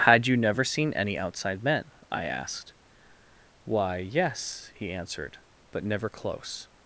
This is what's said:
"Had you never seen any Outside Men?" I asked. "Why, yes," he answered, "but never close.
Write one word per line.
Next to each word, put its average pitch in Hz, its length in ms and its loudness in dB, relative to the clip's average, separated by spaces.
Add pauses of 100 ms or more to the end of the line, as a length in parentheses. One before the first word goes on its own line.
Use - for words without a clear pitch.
"Had 117 200 10
you 127 100 4
never 113 280 4
seen 151 320 0
any 101 240 0
Outside 95 440 -4
Men?" 143 200 0 (260)
I - 140 -4
asked. 67 480 -8 (920)
"Why, 95 320 0
yes," 120 760 -4
he 92 200 -6
answered, 82 460 -8 (320)
"but 92 120 -4
never 104 240 -2
close. - 640 -8 (160)